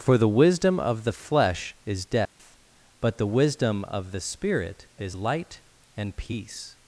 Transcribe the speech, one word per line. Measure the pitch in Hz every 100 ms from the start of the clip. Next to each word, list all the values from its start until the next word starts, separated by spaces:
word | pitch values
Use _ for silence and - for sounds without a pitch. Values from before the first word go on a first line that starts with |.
For | - 123
the | 110
wisdom | 107 165 175 190 185
of | - 110
the | 113
flesh | - - 151 101 87 - -
is | - 98
death, | - 120 101 _ - _ _ _ _ _
but | 117 -
the | 104
wisdom | 117 147 139 120 101 95
of | 101 92
the | 95
spirit | - - 196 165 87 - - -
is | 98
light | 92 107 151 - - - _ _ -
and | 101
peace. | - - 113 92 - - -